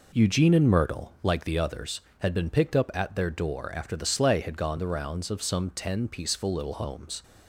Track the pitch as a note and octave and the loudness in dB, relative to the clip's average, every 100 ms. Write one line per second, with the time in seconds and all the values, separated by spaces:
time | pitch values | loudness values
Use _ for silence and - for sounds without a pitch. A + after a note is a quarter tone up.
0 | _ A#2+ G#2+ B2 E3 E3 C#3 F2+ D2 - | _ 4 4 6 6 8 8 6 4 -4
1 | - _ G2 E2+ - D#2+ D#2+ - - - | -12 _ 0 0 0 -2 -2 -4 -10 -10
2 | _ _ F#2+ F2 E2+ - D#3 C3+ B2+ F#2+ | _ _ -2 -2 0 2 2 2 0 -4
3 | F#2+ G2+ F2 D#2 E2 C2 - - - E2 | -4 -2 -2 -2 -4 -4 -8 -10 -8 -6
4 | - - C3+ F#2+ - D#2+ D#2 D#2 F2+ D#2+ | -4 0 2 2 -2 -4 -4 -2 -2 -4
5 | C#2+ E2+ - G#2 - F#2 F#2 - - F#2+ | -4 -6 -6 -6 -2 -2 -2 -4 -4 -4
6 | A#2 - D#2+ - G2 F2 D2 C#2+ D2 C2+ | -4 -6 -6 -4 -2 -2 -4 -6 -8 -8
7 | C#2+ - - - | -12 -14 -14 -20